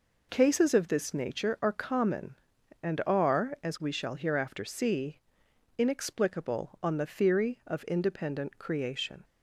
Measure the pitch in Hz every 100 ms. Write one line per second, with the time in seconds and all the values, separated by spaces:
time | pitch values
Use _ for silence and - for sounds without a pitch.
0 | _ _ _ - 269 285 320 220 165 151
1 | - 147 123 - 208 226 214 - - 254
2 | 220 101 - - _ _ _ - 165 156
3 | - 196 156 139 247 285 170 - 151 143
4 | 131 135 160 147 135 - 104 - 240 156
5 | 139 - _ _ _ _ _ - 247 269
6 | - - 190 - 143 120 - - 170 156
7 | 147 - 196 190 226 247 - 160 - 175
8 | 190 - 156 143 143 _ - 156 127 131
9 | - - - _